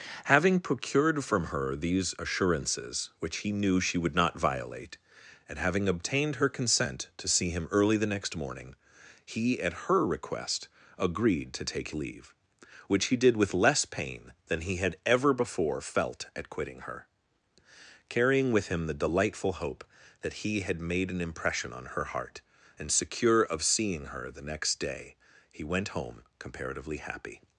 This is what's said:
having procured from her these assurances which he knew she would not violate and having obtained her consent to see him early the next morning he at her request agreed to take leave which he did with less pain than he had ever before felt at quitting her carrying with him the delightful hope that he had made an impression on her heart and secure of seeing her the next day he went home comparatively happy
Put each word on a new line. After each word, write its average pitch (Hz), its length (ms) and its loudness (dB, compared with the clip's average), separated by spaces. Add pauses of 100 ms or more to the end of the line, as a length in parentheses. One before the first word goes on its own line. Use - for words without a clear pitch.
(240)
having 180 360 6
procured 147 600 2
from 92 220 0
her 69 300 -2
these 87 420 0
assurances 69 920 -2 (100)
which - 180 -6
he 104 140 -4
knew 98 300 2
she - 160 0
would 82 180 0
not 87 240 2
violate 64 580 -2 (520)
and 73 100 -8
having 92 300 2
obtained 139 460 0
her 139 140 2
consent - 680 -2
to - 100 -8
see 92 220 2
him 82 220 -2
early 104 260 6
the 107 100 2
next 101 280 -4
morning 65 400 -8 (500)
he 117 360 0
at 87 120 0
her 180 320 2
request - 600 -4 (300)
agreed 85 560 2
to - 120 -8
take - 280 -6
leave 71 400 -8 (540)
which 98 200 2
he - 80 4
did 120 220 6
with 101 160 2
less 117 320 4
pain 64 480 -10 (140)
than 82 140 -2
he 90 160 -4
had 90 280 0
ever 127 280 4
before 80 480 0
felt 69 540 -2
at 71 140 -8
quitting 65 320 -8
her - 260 -12 (1000)
carrying 131 420 4
with 104 180 2
him 82 180 0
the 78 60 -2
delightful 87 600 2
hope 71 300 -6 (380)
that - 240 -8
he 107 160 0
had 87 200 -4
made 90 300 0
an 90 100 -2
impression 82 520 -4
on 64 140 -12
her 71 180 -4
heart - 360 -8 (380)
and 76 120 -6
secure 113 520 4
of 82 200 -2
seeing 92 440 0
her 65 240 -10
the 67 100 -14
next 73 380 -4
day 69 360 -8 (380)
he 76 100 -10
went 90 260 -2
home 58 340 -8 (160)
comparatively 67 580 -8
happy - 440 -12 (180)